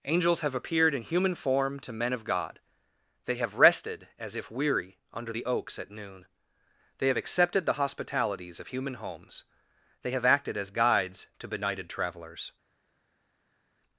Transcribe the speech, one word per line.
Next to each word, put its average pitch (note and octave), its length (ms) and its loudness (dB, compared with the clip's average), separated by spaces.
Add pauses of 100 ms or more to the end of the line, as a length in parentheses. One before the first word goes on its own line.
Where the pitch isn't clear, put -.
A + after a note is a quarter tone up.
Angels E3+ 360 2
have C3+ 160 -2
appeared D#3+ 400 2
in A#2+ 80 -4
human F3+ 320 0
form C3+ 460 0
to B2 120 -10
men A#2+ 180 0
of A#2+ 120 -2
God. F#2 360 -2 (680)
They B2 100 -2
have A2+ 240 -2
rested, B2+ 480 6 (100)
as A2 180 -8
if A2+ 140 -6
weary, A2+ 480 -2 (160)
under A#2 180 -6
the A2+ 160 -6
oaks A#2+ 320 -2
at F#2 140 -10
noon. G2 340 -14 (760)
They C3+ 100 2
have B2 100 2
accepted F3 480 2
the C3 100 2
hospitalities G#2+ 840 -2
of F2+ 80 -10
human C3 280 -4
homes. F2+ 500 -10 (560)
They B2 100 -2
have B2 140 0
acted B2+ 320 4
as G2 120 -4
guides G#2 580 2 (120)
to - 80 -10
benighted G2 420 -4
travelers. E2+ 600 -6 (1500)